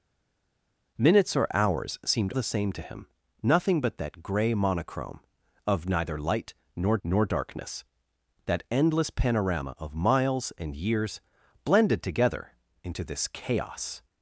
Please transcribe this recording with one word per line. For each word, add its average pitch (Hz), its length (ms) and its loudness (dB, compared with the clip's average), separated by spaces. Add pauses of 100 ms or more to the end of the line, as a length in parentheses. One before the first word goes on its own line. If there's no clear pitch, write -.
(960)
Minutes 170 400 6
or 131 200 2
hours 92 500 0
seemed 98 260 0
the 131 100 -2
same 104 320 -2
to - 80 -8
him. - 240 -12 (380)
Nothing 165 380 2
but 120 180 -2
that 80 240 -6
gray 110 320 0
monochrome, 87 640 -2 (480)
of 90 200 0
neither 85 300 -2
light 85 380 -2 (200)
nor 101 280 2
nor 95 220 2
darkness, - 580 -6 (640)
that 90 260 -2
endless 156 380 2
panorama 92 720 0
of 76 160 -8
miles 131 640 2
and 76 180 -6
years, 107 420 -2 (460)
blended 175 380 4
together 113 480 0 (320)
into - 200 -6
this - 240 -6
chaos! - 760 -6 (200)